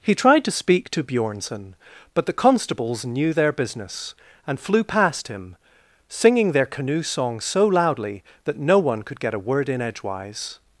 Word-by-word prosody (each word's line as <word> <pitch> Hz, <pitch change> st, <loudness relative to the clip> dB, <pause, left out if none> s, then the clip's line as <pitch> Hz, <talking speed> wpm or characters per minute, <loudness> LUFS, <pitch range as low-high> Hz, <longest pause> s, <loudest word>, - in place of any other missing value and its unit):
He 210 Hz, -2 st, +2 dB
tried 275 Hz, +6 st, +6 dB
to 215 Hz, -, -1 dB
speak 180 Hz, -1 st, +2 dB
to 160 Hz, -, -2 dB
Bjornson, 110 Hz, -6 st, -5 dB, 0.4 s
but -, -, 0 dB
the -, -, -2 dB
constables 130 Hz, -, +1 dB
knew 140 Hz, +7 st, -1 dB
their 155 Hz, -2 st, +3 dB
business, 115 Hz, -9 st, -7 dB, 0.3 s
and 140 Hz, -, -4 dB
flew 215 Hz, +3 st, +1 dB
past 195 Hz, -5 st, +1 dB
him, 90 Hz, -3 st, -13 dB, 0.5 s
singing 230 Hz, -4 st, +4 dB
their 135 Hz, -4 st, +3 dB
canoe 145 Hz, +4 st, -4 dB
song 125 Hz, -6 st, -3 dB
so 195 Hz, -, +2 dB
loudly 135 Hz, -, 0 dB, 0.2 s
that 150 Hz, -, -3 dB
no 180 Hz, +7 st, +5 dB
one 115 Hz, -, -1 dB
could -, -, -13 dB
get 115 Hz, -2 st, -3 dB
a 110 Hz, -, -4 dB
word 135 Hz, +7 st, -2 dB
in 130 Hz, -2 st, -2 dB
edgewise. 100 Hz, -3 st, -8 dB
140 Hz, 170 wpm, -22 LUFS, 110-180 Hz, 0.5 s, tried